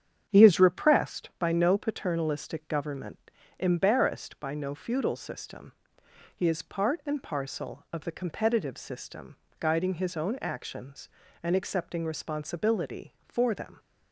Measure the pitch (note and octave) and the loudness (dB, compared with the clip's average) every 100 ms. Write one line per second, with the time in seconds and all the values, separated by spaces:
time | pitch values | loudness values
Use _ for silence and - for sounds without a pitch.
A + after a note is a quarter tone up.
0 | _ _ _ G3+ G#3+ - F3+ - D4+ C4 | _ _ _ 10 10 10 6 6 4 4
1 | C3 - - _ E3+ E3+ F3 G3+ - - | 2 -10 -16 _ 0 2 2 2 -2 -4
2 | F#3 E3 D#3+ D3 - D#3+ _ D3 D3 C#3 | -4 -2 -2 -4 -6 -10 _ -4 -4 -8
3 | A#2 - - _ - _ F3+ F3 F#3+ B3+ | -10 -14 -20 _ -20 _ 0 2 2 4
4 | D3+ - - - C3+ D3 C#3 C#3+ - B3+ | 2 0 -12 -10 -8 -4 -6 -6 -4 -2
5 | A#3+ B2 - G2+ - - - _ _ _ | -2 -4 -8 -12 -12 -14 -16 _ _ _
6 | _ - - _ E3+ D#3+ - - G#3 D#4+ | _ -20 -20 _ -2 -2 -6 -2 -2 -2
7 | - D4 - D3 C3+ - C3 C3+ _ D#3+ | -4 -6 -4 -6 -6 -8 -10 -10 _ -8
8 | - - F3+ - A3 A3+ D3+ B2 - B2+ | -8 -6 -8 -2 0 0 -2 -8 -10 -10
9 | - - - C#3 _ _ D#3 E3 F#3 E3 | -10 -14 -16 -20 _ _ 0 0 -2 -2
10 | F3+ D#3+ E3+ C4 E3+ C#3 - - C3 - | -4 -2 -4 -4 -6 -8 -10 -12 -12 -16
11 | - _ - _ E3+ F#3 - F#3 - E3+ | -20 _ -20 _ -2 0 0 -6 -4 -4
12 | D#3+ D#3 - D3+ D3+ E3 G#3+ A3 D#3 G#2 | -4 -6 -6 -6 -6 -2 0 0 -2 -8
13 | - _ _ - B3 G#3 - - _ _ | -12 _ _ -2 0 -2 -8 -14 _ _
14 | _ | _